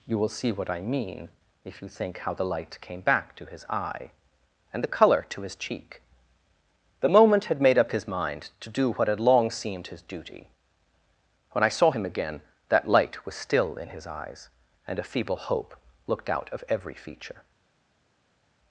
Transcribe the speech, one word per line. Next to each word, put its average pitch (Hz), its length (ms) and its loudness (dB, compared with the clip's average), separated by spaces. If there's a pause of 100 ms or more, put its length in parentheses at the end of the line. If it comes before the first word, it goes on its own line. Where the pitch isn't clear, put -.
You 113 100 0
will 107 120 0
see - 220 -4
what 98 180 -4
I 87 120 -4
mean 98 480 -6 (340)
if - 180 -14
you 98 60 -10
think 95 320 -8
how 90 140 -4
the 92 120 -4
light 82 360 -6
came 90 200 -12
back 110 340 0
to 85 100 -14
his 80 240 -16
eye 92 420 -6 (640)
and 117 100 -2
the - 140 -6
colour 117 340 6
to - 120 -8
his 95 140 -10
cheek - 460 -12 (1000)
the 143 80 2
moment 208 360 8
had 143 160 -2
made 131 160 8
up 117 140 4
his 107 160 -2
mind 78 420 -4 (100)
to 117 100 -12
do 127 220 0
what 104 160 0
had 104 120 0
long 117 320 4
seemed 95 340 -8
his 87 160 -12
duty. - 460 -12 (1040)
When 107 100 2
I 107 60 4
saw 156 240 4
him 117 160 0
again 85 360 -6 (280)
that - 180 6
light 104 380 4
was - 100 -10
still 104 400 0
in 85 140 -10
his 85 180 -14
eyes, 76 400 -12 (400)
and 92 100 -4
a 92 60 -4
feeble 101 320 -2
hope - 400 -4 (320)
looked - 220 -4
out 76 240 -2
of - 160 -10
every 90 240 -4
feature. - 520 -16 (1300)